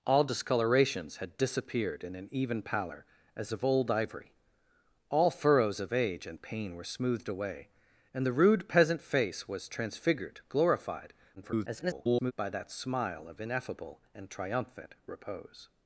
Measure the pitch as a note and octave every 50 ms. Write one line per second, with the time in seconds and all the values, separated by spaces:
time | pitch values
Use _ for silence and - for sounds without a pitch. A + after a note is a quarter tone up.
0 | _ - C3+ C#3+ D3+ C3 A#2 - - - C3+ A#2 A2+ A2+ B2 C3+ C#3 C3 - F#2
1 | D#2+ D2 - - - E2+ - - C3+ B2 - C3 - - - A#2+ G#2+ F2+ D2+ D2
2 | - F2 F2+ F#2 G2 G#2 - C3 C3+ A#2 A#2+ A2 G2 - - G#2+ F#2+ E2 D2 -
3 | - _ _ _ _ _ _ - A2 - A2+ G2+ B2+ C3 C3+ C3+ B2+ A2+ A2 A2
4 | A2+ - - - - - _ _ _ _ _ _ _ _ _ _ _ _ _ _
5 | _ _ C#3+ D3+ E3+ E3+ - - - D3 D3 C3 A2+ G#2 G2 - G2 - A#2+ B2+
6 | B2 G2+ F2 E2 - F#2 E2 - - - A2 A2 G#2+ F#2+ E2+ E2+ - - - -
7 | B2+ B2+ A#2+ A2 - - G2 F#2 G2+ G2 E2+ C#2+ - _ _ _ _ _ _ _
8 | _ _ - C3 C3 C3 A#2+ C3+ E3+ G#3 A3 F#3+ - - - F3 D#3+ D3 E3+ D3
9 | - - - C#3 A#2 F#2 E2 - - - G2+ F2+ - - - - A#2 G#2+ - -
10 | - E3 D#3+ B2 F#2 D2 - - _ _ - C#3 E3 F3 C#3+ - - - E2+ D#2+
11 | D2+ - - _ _ _ _ G2 F#2+ - - A2+ G2 - A2+ - - F3+ F3 -
12 | - A#2+ A#2+ B2 B2+ B2+ - - G#2 G2 F2+ G2 F2 - - - - B2+ C3 B2+
13 | A#2 F#2+ E2+ D#2+ D#2 E2 E2 D#2+ G#2+ A2+ B2 B2+ - - F2 - E2+ D2+ C#2+ _
14 | _ _ _ G#2 G2 F#2+ - - F#2+ F#2+ A2 B2+ A#2 - _ - - - - _
15 | _ - F2 - - - G2 E2+ E2 - - - - _ _ _ _